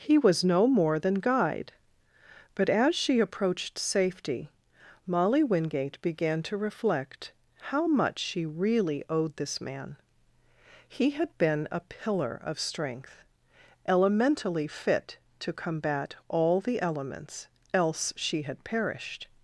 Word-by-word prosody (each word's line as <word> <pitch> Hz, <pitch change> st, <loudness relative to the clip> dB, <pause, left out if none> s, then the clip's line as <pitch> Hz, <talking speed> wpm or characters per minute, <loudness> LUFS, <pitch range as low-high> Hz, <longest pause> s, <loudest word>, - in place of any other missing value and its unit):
He 305 Hz, 0 st, +6 dB
was 180 Hz, -, +6 dB
no 180 Hz, +3 st, +6 dB
more 175 Hz, -12 st, +4 dB
than 190 Hz, +3 st, 0 dB
guide. 255 Hz, +1 st, +1 dB, 0.8 s
But 195 Hz, -2 st, +3 dB
as 265 Hz, -, +4 dB
she 285 Hz, -8 st, +3 dB
approached 190 Hz, -3 st, -1 dB
safety 185 Hz, -5 st, -1 dB, 0.6 s
Molly 190 Hz, -, +3 dB
Wingate 155 Hz, -, -1 dB
began 160 Hz, -2 st, -1 dB
to 205 Hz, +6 st, -5 dB
reflect 210 Hz, -, -3 dB, 0.4 s
how 295 Hz, +5 st, +1 dB
much 300 Hz, -7 st, +2 dB
she 175 Hz, -4 st, -2 dB
really 175 Hz, -2 st, 0 dB
owed 160 Hz, -1 st, -1 dB
this 145 Hz, -1 st, -4 dB
man. 135 Hz, +2 st, -10 dB, 0.9 s
He 265 Hz, +1 st, +1 dB
had 325 Hz, +4 st, -4 dB
been 155 Hz, -2 st, +2 dB
a 170 Hz, -, -4 dB
pillar 185 Hz, -1 st, -4 dB
of 160 Hz, -3 st, -6 dB
strength, 135 Hz, -3 st, -5 dB, 0.6 s
elementally 195 Hz, -, +3 dB
fit 145 Hz, -, -2 dB, 0.2 s
to -, -, -4 dB
combat 155 Hz, -4 st, -4 dB
all 165 Hz, +3 st, +3 dB
the 240 Hz, +2 st, -1 dB
elements, 150 Hz, -4 st, -5 dB, 0.3 s
else 160 Hz, -4 st, +1 dB
she 160 Hz, -4 st, -2 dB
had 135 Hz, -2 st, -9 dB
perished. 225 Hz, -1 st, -4 dB
180 Hz, 125 wpm, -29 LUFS, 155-215 Hz, 0.9 s, He